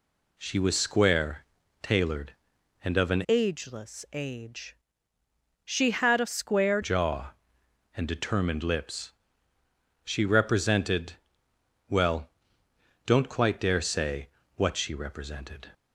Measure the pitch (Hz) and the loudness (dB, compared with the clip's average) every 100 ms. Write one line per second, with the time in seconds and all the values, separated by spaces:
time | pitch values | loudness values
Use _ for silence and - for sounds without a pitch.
0 | _ _ _ _ - 98 95 90 - 104 | _ _ _ _ -4 0 2 0 0 4
1 | 101 85 76 76 _ _ _ _ - 104 | 6 6 0 -8 _ _ _ _ 0 2
2 | 85 76 71 - _ _ _ _ 92 90 | 2 -2 -8 -18 _ _ _ _ -2 0
3 | 90 92 92 233 214 160 131 117 104 - | 2 0 2 0 0 -4 -12 -14 -14 -16
4 | - 147 139 120 117 120 - _ _ _ | -12 -10 -10 -10 -14 -14 -16 _ _ _
5 | _ _ _ _ _ _ - - 254 202 | _ _ _ _ _ _ -8 0 2 2
6 | 247 240 240 - - 202 196 202 202 92 | 2 2 0 -6 0 2 2 0 0 0
7 | 85 69 67 _ _ _ _ _ _ - | 2 -2 -10 _ _ _ _ _ _ -8
8 | 82 82 - 107 90 78 85 82 - - | -6 -4 -2 0 0 0 0 -2 -4 -12
9 | - _ _ _ _ _ _ _ _ _ | -14 _ _ _ _ _ _ _ _ _
10 | - - 101 110 107 107 101 104 92 90 | -6 -2 4 4 4 0 4 2 2 -2
11 | 85 - _ _ _ _ _ _ _ 98 | -4 -18 _ _ _ _ _ _ _ 2
12 | 87 82 73 _ _ _ _ _ _ _ | 2 0 -6 _ _ _ _ _ _ _
13 | - 123 131 - 117 - 98 90 - - | 2 2 2 0 0 2 0 0 0 -2
14 | 76 71 71 _ _ - 92 - - 71 | -2 -4 -10 _ _ -2 -2 0 -6 -8
15 | 73 76 71 73 69 73 - _ _ | -10 -10 -10 -12 -12 -16 -18 _ _